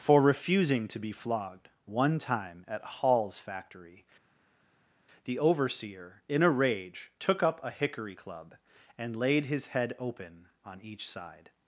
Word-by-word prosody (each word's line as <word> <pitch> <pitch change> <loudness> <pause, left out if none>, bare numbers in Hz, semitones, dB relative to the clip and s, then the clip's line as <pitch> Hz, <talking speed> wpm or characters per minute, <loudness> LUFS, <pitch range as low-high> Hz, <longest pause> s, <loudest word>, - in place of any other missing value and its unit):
For 145 -1 +9
refusing 140 - +4
to 115 - -9
be 110 0 -6
flogged, 100 -4 -6 0.2
one 130 +9 +2
time 95 - -4
at 105 - -6
Hall's 120 -7 +1
Factory, 95 -1 -13 1.2
the 125 - -4
overseer, 115 - 0
in 145 +4 +3
a 175 - +9
rage, 120 - 0
"took 190 0 +1
up 165 -1 +2
a - - -5
hickory 110 -10 -4
club" 80 -2 -15 0.4
and 115 -1 -6
laid 140 +5 +3
his 145 0 -3
head 125 -2 -2
"open 90 -8 -9 0.2
on 95 -1 -15
each 110 -1 -11
side." - - -13
120 Hz, 145 wpm, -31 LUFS, 95-140 Hz, 1.2 s, For